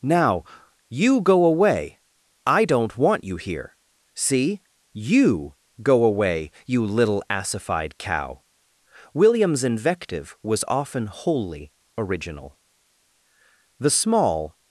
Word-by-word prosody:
"Now, 155 - +2 0.5
you 245 - +3
go 185 -2 +5
away! 175 +6 +2 0.5
I 220 - +4
don't 115 - 0
want - - +2
you 95 -2 -8
here. - - -10 0.4
See? 140 +10 0 0.3
You 105 - +2 0.3
go 130 -2 +4
away 95 -8 +1 0.2
you 125 -2 0
little 105 -1 0
assified - - -4
cow!" - - -5 0.7
William's 200 - +4
invective 130 +9 -3
was 110 0 -1
often 135 -3 -3
wholly 95 - -5 0.3
original. 80 -8 -7 1.2
The 150 - +1
small 80 - +2
120 Hz, 100 wpm, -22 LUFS, -, 1.2 s, go